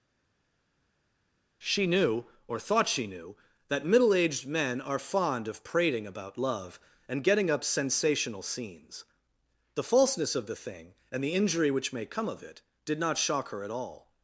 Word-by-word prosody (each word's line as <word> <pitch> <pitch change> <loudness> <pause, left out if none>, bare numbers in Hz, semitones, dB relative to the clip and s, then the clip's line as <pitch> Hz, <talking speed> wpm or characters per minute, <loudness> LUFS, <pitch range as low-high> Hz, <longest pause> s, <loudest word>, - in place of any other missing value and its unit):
She 200 -1 +2
knew, 170 -11 +2 0.2
or 115 - -4
thought 220 - +2
she 130 - +1
knew, 90 -4 -13 0.3
that 140 +1 -2
middle 225 +1 +6
aged 150 -7 +1
men 140 -5 -1
are 140 -1 -3
fond 140 - -1
of 110 - -8
prating 160 -11 +1
about 100 +1 -12
love, 95 -9 -4 0.3
and 130 +3 -4
getting 195 +1 +4
up 145 - +1
sensational 135 -6 +2
scenes. 105 -8 -7 0.7
The - - -3
falseness 255 - +4
of - - -2
the - - -7
thing, 85 +3 -13 0.2
and 130 +1 -4
the 145 +5 -1
injury 170 -6 +3
which 135 -1 -1
may 115 -4 -6
come - - -4
of - - -10
it, - - -17 0.2
did 150 0 -2
not 165 -2 0
shock 145 -5 +1
her 100 - -8
at 100 - -8
all. 125 +2 -9
140 Hz, 170 wpm, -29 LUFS, 115-170 Hz, 0.7 s, middle